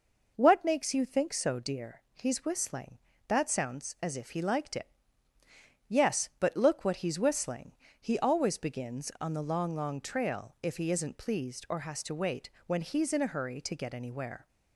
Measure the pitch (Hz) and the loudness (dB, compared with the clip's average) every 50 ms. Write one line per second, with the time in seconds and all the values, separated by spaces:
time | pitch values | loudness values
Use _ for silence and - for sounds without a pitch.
0 | _ _ _ _ _ _ _ - 233 311 392 392 - 330 320 277 - - - 269 | _ _ _ _ _ _ _ 8 10 10 10 10 6 0 0 2 0 0 0 0
1 | 254 - - 269 294 339 - - - 156 127 123 120 - 139 127 117 113 - - | 0 2 2 0 0 2 -2 0 0 0 0 0 -2 -4 -4 -4 -6 -10 -12 -18
2 | _ _ _ - - 262 254 - - 311 359 - - - - 131 - - 123 - | _ _ _ -4 -2 -2 -2 0 -2 -2 -2 -2 -4 -4 -6 -8 -10 -10 -18 -20
3 | _ _ _ _ _ - 208 262 302 - - - 147 123 123 143 - - - _ | _ _ _ _ _ 0 2 2 2 2 0 0 0 -2 -4 -8 -10 -10 -8 _
4 | - 175 135 131 113 - - 165 170 190 226 294 302 - - - - _ _ _ | -6 -4 -4 -6 -8 -6 -6 -2 0 2 0 0 -2 -4 -8 -8 -8 _ _ _
5 | _ _ _ _ _ _ _ _ _ _ - - - - _ _ _ _ 202 269 | _ _ _ _ _ _ _ _ _ _ -20 -20 -20 -20 _ _ _ _ 4 4
6 | 285 180 - - - - _ _ 190 175 - 170 226 294 330 - - 196 180 - | 4 4 2 0 -4 -4 _ _ 0 0 2 6 6 6 6 6 0 -2 -2 0
7 | - 170 156 165 220 285 294 - - - 123 - - - - _ - - - _ | -2 -2 -2 2 2 2 2 0 -4 -6 -6 -8 -10 -18 -20 _ -20 -20 -20 _
8 | - - 233 - - 247 311 339 294 202 - - - 156 - 131 123 117 120 131 | -2 -2 0 2 4 2 4 4 4 2 0 0 -4 -4 -4 -4 -6 -4 -6 -6
9 | 147 - - - 160 160 156 156 151 147 160 175 175 170 165 156 151 147 143 139 | -6 -8 -8 -6 -4 -2 -2 -2 -2 0 0 0 0 -2 -2 -2 -2 -2 -4 -6
10 | - - - 262 254 175 123 98 95 - - _ - 170 - - 165 160 175 170 | -8 -4 -2 -2 0 0 -2 -4 -8 -12 -14 _ -4 -4 -2 -2 0 0 0 0
11 | 160 143 - - - - 226 175 127 127 127 - - _ 165 165 139 160 147 - | -2 -4 -8 -6 -4 -2 -2 0 -2 -4 -8 -12 -8 _ -6 -6 -4 -6 -8 -8
12 | - - 156 156 190 180 131 - - - _ - _ - 175 175 160 - - 302 | -6 -6 -4 -2 0 -2 -2 -4 -8 -16 _ -20 _ -2 -2 -2 -2 0 0 0
13 | 320 277 311 294 285 202 - 151 131 127 123 139 - - 170 - 139 120 - 123 | 2 2 2 0 0 0 0 -2 -4 -2 -6 -8 -6 -8 -6 -6 -6 -6 -6 -6
14 | 123 120 120 139 135 117 123 - - _ _ _ _ _ _ | -8 -6 -6 -6 -6 -6 -8 -12 -16 _ _ _ _ _ _